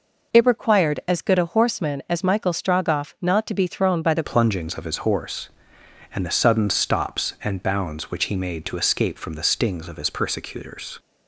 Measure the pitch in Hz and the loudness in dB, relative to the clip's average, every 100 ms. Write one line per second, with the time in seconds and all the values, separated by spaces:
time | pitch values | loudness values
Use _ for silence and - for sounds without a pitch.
0 | _ _ _ 233 240 233 - 208 156 147 | _ _ _ 4 6 0 2 4 4 0
1 | - 175 - 180 170 220 240 - 151 139 | 0 -2 2 2 2 2 0 0 -4 -4
2 | - 175 185 208 185 165 - 185 175 147 | -4 -2 0 0 0 -2 0 0 2 -2
3 | 147 _ 175 202 - 185 180 - 190 170 | -2 _ 0 0 0 -2 -2 2 2 2
4 | 160 156 151 120 113 101 80 - 82 - | 2 0 2 4 4 2 -4 -6 -6 -2
5 | 110 95 - - - _ _ - - - | 0 0 -2 -10 -12 _ _ -20 -20 -20
6 | - - 87 - 123 110 101 - - 92 | -8 -4 -2 2 4 4 2 0 0 0
7 | 73 - - - 107 98 95 98 87 76 | 0 -4 -6 -6 -6 -2 -2 -2 -2 -6
8 | - 85 - 98 92 82 - 87 - - | -8 -6 -2 -2 -2 -6 -6 -2 -2 0
9 | 101 - - 76 - - 113 87 82 78 | -2 -2 -8 -4 -2 0 0 -2 -8 -6
10 | 76 - 110 - - - - - - - | -6 -2 -2 -2 -6 -10 -12 -12 -14 -14
11 | _ _ | _ _